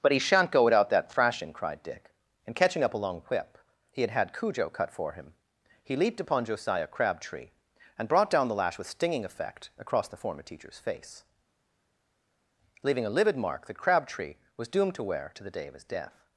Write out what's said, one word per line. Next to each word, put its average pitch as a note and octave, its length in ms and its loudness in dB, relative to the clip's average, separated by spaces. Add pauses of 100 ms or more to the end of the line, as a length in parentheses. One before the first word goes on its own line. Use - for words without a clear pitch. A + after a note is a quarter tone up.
"But C#3+ 100 6
he C#3 80 4
shan't F#3 320 4
go C3 120 6
without A2+ 260 6
that - 220 2
thrashing!" A#2 420 0
cried D2+ 300 -8
Dick, - 260 -12 (380)
and A#2 80 -10
catching F3+ 280 2
up A#2 120 0
a G#2 80 -2
long F2 260 -4
whip - 300 -4 (320)
he - 100 -4
had A#2 80 2
had A2 260 0
Cujo - 360 -2
cut - 180 -2
for D#2 220 -6
him D2 240 -16 (480)
he C3+ 120 -4
leaped A3+ 240 0
upon C3+ 260 0
Josiah G2+ 420 -2
Crabtree - 640 -4 (480)
and A2+ 100 -6
brought F#3+ 220 4
down C#3 160 4
the A2 80 -2
lash G2 240 -2
with F#2+ 100 -10
stinging D#3+ 360 -2
effect - 520 -10
across - 300 -2
the - 100 -14
former D2+ 240 -8
teacher's - 380 -16
face, - 440 -8 (1600)
leaving B2+ 240 0
a G#2 60 -2
livid F#3 260 4
mark F2 300 -4
that A2 100 -12
Crabtree G2 600 0 (200)
was A#2 120 -8
doomed F#3+ 260 0
to B2+ 80 -8
wear D2+ 320 -4
to - 80 -16
the G2 80 -10
day D2 160 -8
of C2+ 80 -16
his C#2+ 80 -20
death. - 400 -8 (140)